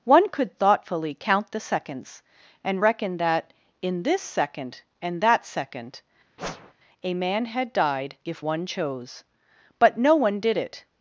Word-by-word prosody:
One 315 - +8
could 265 -7 -3
thoughtfully 175 -6 +2
count 200 +3 +1
the 220 - -5
seconds - - -6 0.4
and 195 +1 -2
reckon 215 -4 +2
that, 165 -1 0 0.3
in 180 -1 -3
this 370 +5 +1
second 140 - -4 0.2
and 175 -1 -5
that 230 0 +5
second, 130 -2 -8 1.0
a 185 0 -2
man 185 +5 -1
had 245 +1 -4
died 140 -2 0
if 165 -2 -8
one 155 +3 -3
chose. 140 -9 -6 0.5
But 230 -1 +6
no 290 +6 +7
one 210 -9 +2
did 225 +1 +1
it. - - -6
185 Hz, 145 wpm, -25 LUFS, 160-225 Hz, 1.0 s, One